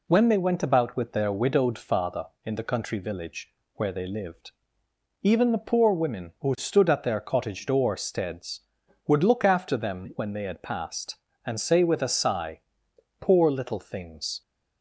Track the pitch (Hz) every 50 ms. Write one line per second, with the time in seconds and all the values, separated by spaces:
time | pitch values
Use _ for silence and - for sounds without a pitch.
0 | _ _ 165 202 233 233 220 196 170 - 175 175 - 139 135 127 120 117 - 127
1 | 120 - - 127 107 104 101 98 117 135 131 143 127 123 113 - - - 113 95
2 | 90 90 - 82 80 - _ _ _ 113 107 107 113 - 131 117 110 - 117 101
3 | 90 107 101 90 82 82 - - - _ _ _ _ _ _ - 110 98 90 92
4 | 92 95 101 107 98 85 85 _ _ - _ _ _ _ _ _ _ _ _ _
5 | _ _ _ _ - 196 226 220 247 240 226 202 220 - - 233 233 220 196 165
6 | 165 147 110 92 87 82 _ _ - 135 131 - - - - 202 190 170 147 135
7 | - 127 113 101 - - - 123 - 113 95 - - - 131 135 127 110 95 -
8 | - - - - 95 87 85 82 - - - - _ _ _ _ _ _ _ _
9 | _ - 147 147 156 214 240 240 - 196 185 180 - - 139 113 113 104 92 92
10 | 95 - - - 113 101 101 104 101 95 85 - - - 113 90 80 - - -
11 | - - - _ _ _ _ _ _ 127 117 110 - - 165 175 180 165 165 143
12 | 135 123 - - - 123 101 90 82 80 80 _ _ _ _ _ _ _ _ _
13 | _ _ _ _ - - 190 180 165 156 139 131 127 - 120 98 - _ - 98
14 | 87 85 80 78 - - - - _ _ _ _ _ _ _ _